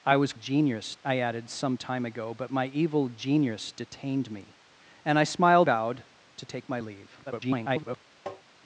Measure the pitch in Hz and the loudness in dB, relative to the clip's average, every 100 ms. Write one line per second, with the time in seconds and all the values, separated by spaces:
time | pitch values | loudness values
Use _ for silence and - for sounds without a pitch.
0 | 143 139 139 117 113 139 151 110 - - | 4 4 4 -2 -2 2 2 0 -6 -8
1 | 143 131 120 117 117 - 139 123 - 127 | -2 0 0 -4 -8 -4 -4 -4 -4 -4
2 | 120 117 113 113 123 131 131 139 165 147 | -4 -6 -8 -8 -4 -2 -2 0 0 2
3 | 131 117 131 151 135 107 - - 120 - | 0 -4 0 2 2 -2 -10 -10 -12 -8
4 | 139 135 110 107 92 - _ _ - - | -4 -2 -4 -8 -14 -20 _ _ -20 -8
5 | 156 151 151 - 175 175 160 117 113 127 | 0 2 2 4 6 8 6 4 0 -6
6 | - - _ - 135 127 - 123 110 98 | -12 -20 _ -18 -12 -10 -6 -6 -6 -12
7 | 95 - - 120 123 127 113 127 113 127 | -20 -16 -10 -6 -2 -2 0 -2 -2 -10
8 | _ _ - - - _ | _ _ -14 -14 -20 _